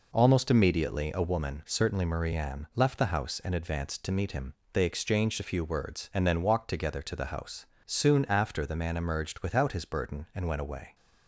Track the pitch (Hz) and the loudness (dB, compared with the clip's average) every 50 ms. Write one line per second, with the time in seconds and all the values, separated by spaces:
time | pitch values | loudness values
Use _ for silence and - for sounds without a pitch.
0 | _ _ - 113 120 131 135 127 - - 131 117 101 90 80 85 76 - - 73 | _ _ 4 6 8 8 8 6 6 4 6 8 8 6 6 4 0 0 -2 -2
1 | 73 76 - 92 87 82 90 82 76 69 69 73 - - - - 110 110 107 95 | -4 -2 -2 -2 0 0 0 -2 -2 -4 -6 -8 -8 -6 0 0 2 2 2 0
2 | 90 82 82 82 82 82 80 80 76 69 67 71 76 - _ 120 131 131 - - | 0 0 0 0 0 0 -2 -2 -4 -4 -6 -8 -12 -8 _ 0 0 0 2 -2
3 | 127 85 87 76 65 - - - - 95 90 85 82 - 78 71 69 - - - | -2 0 0 -4 -4 -4 -8 -8 -4 -2 -4 -2 -2 -4 -4 -4 -4 -6 -8 -8
4 | - - 95 98 101 95 - 67 65 65 - _ _ _ - 101 92 85 - - | -4 -4 -2 -2 -2 -4 -6 -8 -8 -8 -14 _ _ _ 0 0 0 2 0 -4
5 | - - 110 107 110 110 - - - - - 87 82 78 82 73 67 - 78 - | -2 0 2 2 2 0 -2 -4 -6 -4 -4 -4 -2 -2 -4 -4 -4 -6 -10 -12
6 | - - - 101 92 90 85 85 85 101 110 113 - - - 80 82 78 69 71 | -12 -4 0 2 2 4 2 2 2 2 2 2 0 -6 -6 -4 -4 -4 -4 -4
7 | - - - 73 67 67 78 - - - - - - _ _ _ _ - - - | -8 -8 -8 -8 -6 -6 -6 -8 -8 -10 -14 -16 -16 _ _ _ _ -4 -2 2
8 | - 147 147 139 139 - 101 101 107 - - - 73 71 78 82 82 82 82 85 | 4 6 6 4 4 2 2 2 2 0 -2 -6 -4 -2 -2 -2 -2 -2 -2 -2
9 | 85 85 80 80 78 - - - - 87 - 123 143 139 - 87 73 _ - 76 | -2 -2 -2 -2 -4 -6 -8 -8 -6 -2 0 0 0 0 -2 -6 -6 _ -4 -4
10 | 64 - - 73 78 _ _ - 87 82 78 73 71 71 71 67 - - _ _ | -4 -4 -6 -10 -10 _ _ -6 -2 -2 -2 -2 -4 -6 -8 -10 -12 -16 _ _
11 | _ _ _ _ _ | _ _ _ _ _